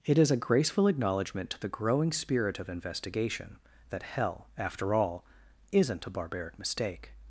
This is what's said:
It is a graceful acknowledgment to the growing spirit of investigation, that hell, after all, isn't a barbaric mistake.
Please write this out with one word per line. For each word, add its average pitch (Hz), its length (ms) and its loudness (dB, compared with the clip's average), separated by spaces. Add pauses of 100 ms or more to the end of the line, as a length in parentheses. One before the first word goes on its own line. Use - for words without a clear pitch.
It 147 140 4
is 151 140 6
a 135 60 4
graceful 147 500 4
acknowledgment 98 640 0
to - 80 -10
the - 80 -6
growing 131 440 0
spirit 117 460 -2
of 92 120 -8
investigation, 101 880 -6 (340)
that 95 100 -6
hell, - 460 -4 (100)
after 98 380 -2
all, 90 280 2 (480)
isn't 135 360 2
a - 20 -8
barbaric 87 480 -6
mistake. - 540 -6 (180)